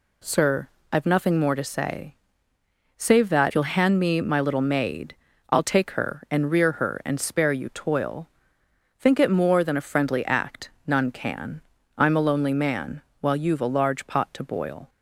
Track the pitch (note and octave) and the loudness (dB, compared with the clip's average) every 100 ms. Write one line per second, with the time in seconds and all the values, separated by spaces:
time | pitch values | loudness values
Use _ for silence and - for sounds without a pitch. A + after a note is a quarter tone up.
0 | _ _ - - D3 C3+ - _ _ D#3 | _ _ -2 2 2 0 -6 _ _ -2
1 | E3+ F3+ F3+ E3 D3 C#3 C#3 - - - | 2 2 2 2 2 0 -4 -6 -6 -8
2 | D3+ _ _ _ _ _ _ _ _ _ | -14 _ _ _ _ _ _ _ _ _
3 | - A3+ G#3 D3+ C#3 D#3 D3 F#3+ F#3 F#3+ | 4 4 4 2 2 0 0 0 2 2
4 | F3 E3 - D3 C#3+ C3+ C3+ C#3 A2 D2 | 2 0 0 0 0 0 0 0 -2 -6
5 | - - _ _ _ D#3 - F#3+ F#3+ - | -14 -18 _ _ _ -2 2 0 0 -4
6 | - D3 - D3 D3 E3+ E3 D#3 A2 - | -6 -8 -4 -2 2 2 2 0 -4 -4
7 | - C#3 - - D#3 C3+ B2+ - - D3 | -6 -6 -2 0 0 -2 -6 -6 -2 -2
8 | C#2 F2+ E3 _ _ _ _ _ _ _ | -2 -8 -14 _ _ _ _ _ _ _
9 | B3+ C4+ C#4+ F#3 F3 F3+ D#3+ C#3+ - D3 | 2 4 4 4 4 4 2 -2 -2 0
10 | C#3 B2+ - B2+ - - - _ - C#3 | 0 -2 0 -2 -2 -12 -20 _ -2 0
11 | B2+ - A2+ C#2 D2+ D#3 _ _ _ - | 0 -4 -8 -6 -10 -12 _ _ _ 0
12 | D3+ D#3 D3+ D3 C#3+ C#3 D3 A2+ C#2+ D3 | 2 4 2 0 0 0 -2 -4 -8 -12
13 | _ _ D3 C#3+ D#3+ D3+ A#2+ C3+ C3+ C3+ | _ _ -2 0 -2 -2 -2 0 0 -2
14 | - C#3+ - - C#3+ G2+ C#2+ D2 - _ | -4 -4 -4 -8 -8 -6 -6 -10 -18 _